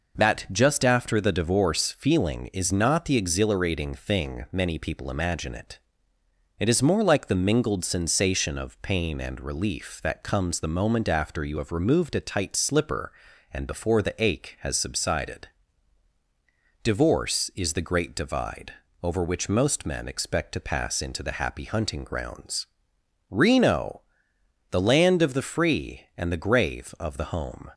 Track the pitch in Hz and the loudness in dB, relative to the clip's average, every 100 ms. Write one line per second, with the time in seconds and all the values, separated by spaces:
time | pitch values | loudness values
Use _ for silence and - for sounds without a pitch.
0 | _ - 107 - - 98 135 - 123 123 | _ 2 4 4 -4 4 4 4 2 2
1 | - 110 101 87 80 98 92 78 - - | 2 2 2 0 2 2 2 0 -2 -2
2 | - 160 85 62 62 95 85 98 117 160 | 2 2 2 -4 -8 -4 0 2 2 2
3 | - 131 90 82 107 98 90 76 71 69 | 2 0 2 2 2 2 2 0 -4 -8
4 | - 98 69 62 - 92 90 80 - 76 | -2 0 0 -8 -6 -2 0 -2 -6 -6
5 | 65 65 87 85 65 57 - - _ _ | -6 -2 -2 -2 -6 -10 -14 -20 _ _
6 | _ _ _ _ _ _ 104 120 135 202 | _ _ _ _ _ _ 0 4 4 4
7 | 202 143 - 95 95 117 110 98 - 92 | 4 4 2 0 4 2 2 -2 -2 -2
8 | 82 - 95 92 - 69 67 - - 95 | 0 2 2 2 -2 -4 -8 -10 -2 -2
9 | 82 69 64 64 67 73 104 71 - - | 0 -4 -6 -8 -8 -4 -2 -4 -10 -6
10 | 80 - - 104 90 85 80 85 107 117 | -4 -4 -2 0 0 -2 -2 0 2 2
11 | 104 80 73 - 73 76 73 85 95 165 | 2 0 0 -4 -4 -4 -4 -2 2 2
12 | 156 101 - 104 95 - - 143 151 65 | 2 -4 -2 -4 -2 -2 2 0 0 -6
13 | - - - - _ 69 67 - 107 113 | -6 -14 -20 -20 _ -8 -6 -4 2 2
14 | 92 - 110 73 - - 69 - 64 65 | 2 0 0 0 -10 -8 -4 -4 -4 -4
15 | - 78 - - - _ _ _ _ _ | -2 -2 -4 -10 -18 _ _ _ _ _
16 | _ _ _ _ _ _ _ _ 117 101 | _ _ _ _ _ _ _ _ -2 4
17 | 160 85 58 - - - 85 85 80 87 | 4 4 0 -4 -4 -4 -4 -4 0 -2
18 | 87 - 76 71 55 - - - _ _ | -2 -6 -4 -4 -4 -10 -16 -20 _ _
19 | 87 90 85 90 - 104 143 - 90 64 | -4 -2 -2 -2 0 2 2 0 -4 -6
20 | 60 - - 85 - - - 71 60 - | -8 -8 -4 -4 -4 -10 -4 -4 -2 -4
21 | 69 65 71 - 65 - 67 107 107 73 | -6 -6 -8 -4 -6 -6 -6 -4 -2 -6
22 | 64 62 60 58 - - - _ _ _ | -8 -6 -8 -12 -8 -8 -8 _ _ _
23 | _ _ _ 95 196 262 170 78 50 - | _ _ _ 2 6 6 6 4 -2 -10
24 | _ _ _ _ _ _ _ 92 98 143 | _ _ _ _ _ _ _ 0 4 6
25 | 180 185 160 131 - - 170 107 62 60 | 6 6 2 2 -2 0 2 2 -2 -12
26 | _ - 87 87 92 123 85 62 - - | _ -6 -2 -2 2 4 4 -2 -14 -6
27 | 82 76 78 85 67 - - | -6 -4 -4 -4 -4 -8 -16